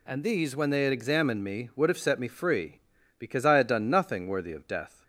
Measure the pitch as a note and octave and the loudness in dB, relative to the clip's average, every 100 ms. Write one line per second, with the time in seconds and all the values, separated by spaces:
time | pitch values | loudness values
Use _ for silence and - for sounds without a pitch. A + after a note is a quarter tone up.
0 | - C3+ F#3 G#3 D3+ C3 D3 C#3+ C#3 C3 | -6 -4 -2 0 0 0 0 2 2 0
1 | A2+ D#3 D3 G#2+ G2 G2+ A#2+ - D#3+ F3 | 0 2 2 0 -4 -6 -8 0 0 2
2 | D3+ C3+ A#2+ - F3 A#2+ D#2 - _ _ | 0 0 -2 -4 0 0 -2 -12 _ _
3 | _ _ A#2 C3 D3 D3 A#2+ A2+ G#2+ F3+ | _ _ -6 0 4 4 4 0 2 0
4 | F3+ G2+ F2+ F#2+ E2+ D#2 - F#2 D2+ _ | 0 -6 -4 -4 -4 -12 -6 -8 -8 _